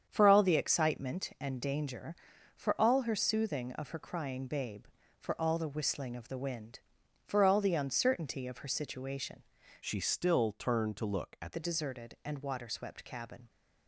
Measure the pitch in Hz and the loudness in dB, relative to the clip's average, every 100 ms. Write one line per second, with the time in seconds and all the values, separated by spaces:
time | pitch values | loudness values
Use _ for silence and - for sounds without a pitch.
0 | _ - 202 202 190 156 - - 160 - | _ 6 8 10 8 2 2 2 2 0
1 | 131 175 - - 139 127 143 143 143 117 | -4 -4 -8 -6 -6 -2 -2 -2 -4 -6
2 | 123 - - - - _ - - 220 262 | -10 -12 -18 -20 -20 _ -2 2 4 4
3 | 233 214 - 220 220 139 123 - 143 160 | 0 -2 0 0 0 -2 -4 -6 -6 -8
4 | - 175 143 131 131 147 123 104 - _ | -6 -4 -4 -4 -4 -2 -4 -8 -16 _
5 | _ _ - - 160 165 156 143 - - | _ _ -6 0 0 0 -2 -2 -4 -4
6 | 131 123 117 131 139 120 110 - _ _ | -6 -6 -8 -6 -4 -6 -10 -16 _ _
7 | _ _ - 208 190 202 196 165 139 - | _ _ 0 4 6 6 4 2 0 0
8 | 254 262 151 139 127 127 139 - 147 131 | 0 0 -4 -6 -6 -8 -6 -6 -6 -6
9 | 135 135 - - _ _ - - - 104 | -6 -6 -8 -12 _ _ -20 -12 -4 -2
10 | - - 180 156 113 - - 117 110 104 | -2 0 4 4 4 0 0 2 2 0
11 | 107 98 - - 85 160 160 160 147 123 | -2 -2 -4 -10 -8 -6 -4 -4 -4 -8
12 | 117 - 147 147 139 127 120 - 131 - | -14 -12 -8 -6 -4 -6 -6 -8 -10 -12
13 | - 123 117 101 113 _ _ _ | -12 -10 -10 -14 -18 _ _ _